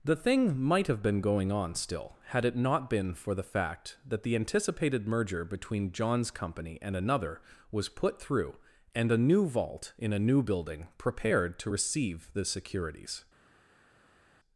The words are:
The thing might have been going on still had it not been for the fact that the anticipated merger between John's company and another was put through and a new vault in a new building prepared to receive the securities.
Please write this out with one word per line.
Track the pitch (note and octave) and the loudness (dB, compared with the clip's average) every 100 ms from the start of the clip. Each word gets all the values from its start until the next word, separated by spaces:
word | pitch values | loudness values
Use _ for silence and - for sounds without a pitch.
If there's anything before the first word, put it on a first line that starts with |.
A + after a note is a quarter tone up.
The | C#3 | 0
thing | D#3+ A#3+ C4 A#3+ C3 | 2 4 4 4 2
might | C3+ F#3 G3 | 2 2 2
have | A2 | 2
been | G#2 G2+ | 2 2
going | G2+ G2+ F#2+ | 4 2 2
on | G#2 F2 | 0 -2
still | E2+ - E2 - - - | -4 -6 -6 -8 -16 -4
had | B2+ | 0
it | A#2+ | 2
not | A#2+ C3 D3 C3 | 2 2 0 0
been | G#2+ F#2+ | 0 0
for | E2+ - | -4 -4
the | F#2+ | -4
fact | - G#2 E2+ E2 - - | -2 -2 -2 -4 -14 -18
that | - A2 | -6 -4
the | A#2+ | 0
anticipated | A#2 A2 G#3 G#3 - D#3 C3 G#2 | 0 2 0 0 0 0 0 0
merger | A2+ G#2 F2 | 0 0 -4
between | E2+ G2 - G#2 G2 | -6 -8 -4 -2 -2
John's | F#2 A2+ A#2+ A#2 | -2 0 0 -2
company | - E2+ E2 E2 D#2+ | -4 -8 -8 -10 -10
and | G2+ | -6
another | F#2 G2+ C#3 D#2+ E2 - - - | -2 0 0 -2 -8 -18 -20 -6
was | G#2+ G2 | -4 -4
put | - F#3+ - | -2 -2 -2
through | - C3 C#2+ - - _ _ | -2 0 0 -8 -20 _ _
and | A#2 A#2 | -2 2
a | A2+ | 4
new | B2+ F#3+ | 6 6
vault | F#3 A#2+ D#2+ - - - | 4 0 -2 -6 -14 -6
in | A2 | -2
a | G#2 | 2
new | A2 C#3 | 4 4
building | G#2+ F#2 D#2+ D2+ E2 - | 4 -2 -2 -10 -12 -6
prepared | B2+ - A3 D#3 F2 - | -6 -2 2 2 2 -4
to | G#2+ | -4
receive | G2 - D#3 A2+ E2 - | -2 -2 -2 -2 -4 -6
the | G2+ | -4
securities. | F#2+ F#2+ - G2 E2 G1+ - - _ _ _ _ _ _ _ _ _ _ _ _ _ | -4 -6 -6 -6 -4 -8 -12 -12 _ _ _ _ _ _ _ _ _ _ _ _ _